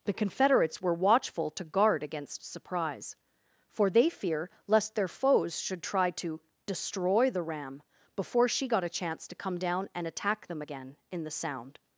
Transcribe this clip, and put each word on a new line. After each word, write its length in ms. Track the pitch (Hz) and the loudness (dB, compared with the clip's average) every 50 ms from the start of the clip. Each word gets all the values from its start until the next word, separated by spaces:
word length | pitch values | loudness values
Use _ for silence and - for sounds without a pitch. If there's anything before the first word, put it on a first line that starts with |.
| _ | _
The 80 | - 190 | -4 -2
Confederates 680 | - 208 202 - - 262 277 277 220 170 160 - - | 0 -2 -2 2 2 4 4 6 4 4 2 0 -2
were 120 | - 180 170 | 0 0 0
watchful 580 | 170 185 196 220 262 - - - - 156 156 | 2 4 4 4 4 2 -2 -4 -4 -4 -4
to 120 | _ - 170 | _ -8 -10
guard 380 | 156 - 196 208 220 180 139 | -2 2 4 4 4 4 0
against 480 | 156 147 156 147 143 - - - - - | -2 -6 -6 -8 -8 -8 -12 -14 -14 -12
surprise, 640 | - 175 _ - 190 175 165 156 135 107 - - - _ _ _ _ _ _ _ _ _ _ _ | -14 -14 _ -6 -4 -2 -2 -2 -4 -8 -12 -14 -16 _ _ _ _ _ _ _ _ _ _ _
for 200 | _ - 208 196 | _ 2 2 6
they 200 | 175 226 269 339 | 6 6 6 6
fear 400 | - - - 175 160 151 165 - _ _ _ | 0 -2 -2 -2 -2 -2 -4 -8 _ _ _
lest 280 | - 208 220 208 - _ | 4 4 4 4 2 _
their 120 | 220 196 | -2 -2
foes 520 | 170 - - - 269 285 208 165 170 - - | -2 -2 0 2 4 6 4 4 2 -4 -6
should 240 | - - 190 175 - | -6 -6 -6 -6 -6
try 260 | - - 190 185 180 | -2 0 2 2 2
to 280 | 175 - - 165 156 160 _ _ _ _ _ | 0 -2 -4 -4 -6 -6 _ _ _ _ _
destroy 640 | - 185 - - - - 196 180 180 190 220 254 269 | -8 -6 -6 -6 -6 -4 -2 0 2 4 4 4 2
the 140 | 175 180 165 | 2 -2 -4
ram 400 | 160 156 151 143 135 135 143 _ _ _ _ _ _ _ | -4 -6 -6 -6 -8 -10 -12 _ _ _ _ _ _ _
before 320 | - 185 - - 240 240 | -6 -6 0 2 2 2
she 200 | 240 - - 269 | 2 2 -2 0
got 160 | 240 233 196 180 | 0 0 0 0
a 60 | 170 | -2
chance 380 | - - 185 165 160 - - | -4 -4 -4 -4 -4 -6 -8
to 80 | - - | -14 -12
come 220 | - - 196 180 | -6 -4 -4 -4
down 320 | 175 185 175 175 185 196 - _ | -2 0 0 0 -2 -2 -4 _
and 140 | 175 170 | -6 -6
attack 400 | 165 160 - - 196 214 _ - | -6 _ -4 -2 -2 -2 _ -6
them 140 | - 170 156 | -10 -8 -8
again 380 | 151 143 147 135 131 131 143 _ _ _ | -8 -8 -10 -12 -12 -14 -16 _ _ _
in 140 | 185 175 156 | -8 -6 -6
the 60 | 151 | -6
Sound. 480 | - - - 151 139 127 120 131 143 - _ _ _ | -8 -6 -6 -6 -6 -6 -10 -14 -18 -20 _ _ _